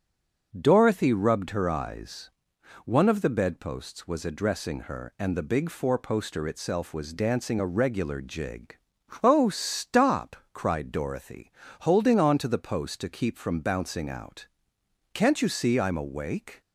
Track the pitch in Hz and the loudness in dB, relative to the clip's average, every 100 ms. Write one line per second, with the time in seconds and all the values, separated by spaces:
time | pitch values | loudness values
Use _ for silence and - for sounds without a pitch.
0 | _ _ _ _ _ 92 131 196 233 190 | _ _ _ _ _ 0 6 8 6 4
1 | 139 104 107 110 90 104 90 78 58 55 | 2 4 4 2 0 0 0 0 -4 -10
2 | 57 - - _ _ _ _ - - 120 | -14 -16 -18 _ _ _ _ -18 0 4
3 | 208 208 170 107 92 82 85 65 - - | 4 4 0 2 0 -2 -8 -8 -10 -16
4 | - 82 85 73 104 92 - 69 - 67 | -8 -6 -6 -2 -2 -2 -4 -8 -8 -10
5 | 62 _ 95 85 76 123 165 - 131 123 | -12 _ -2 -2 0 -2 -2 -4 -2 -2
6 | - 110 - - 78 - - 90 85 80 | 0 -4 -2 -6 -6 -6 -4 -4 -4 -8
7 | 73 82 110 123 - 110 95 90 131 98 | -8 -2 -2 0 -2 -2 0 0 0 0
8 | 78 69 67 80 67 58 60 - _ _ | -4 -6 -8 -8 -8 -10 -16 -20 _ _
9 | _ - 233 302 240 - - - - 240 | _ 0 4 6 4 -2 -6 -8 2 4
10 | 269 120 - - _ - 101 80 65 82 | 4 2 -6 -20 _ -4 -2 -2 -2 -4
11 | 71 67 - - - _ - - 160 190 | -4 -6 -12 -18 -18 _ -20 -6 2 4
12 | 226 226 151 147 127 117 - 92 76 - | 4 4 4 2 0 -4 -2 -4 -4 -8
13 | 92 - 117 - - 85 76 92 87 90 | -10 -2 -4 -2 -4 -2 -2 -2 -4 -6
14 | 71 65 53 - - _ _ _ _ _ | -6 -8 -12 -18 -20 _ _ _ _ _
15 | _ - 226 302 202 - 123 123 95 82 | _ 2 2 4 0 0 2 2 0 -2
16 | 71 69 73 170 - - _ | -4 -6 -6 -6 -8 -20 _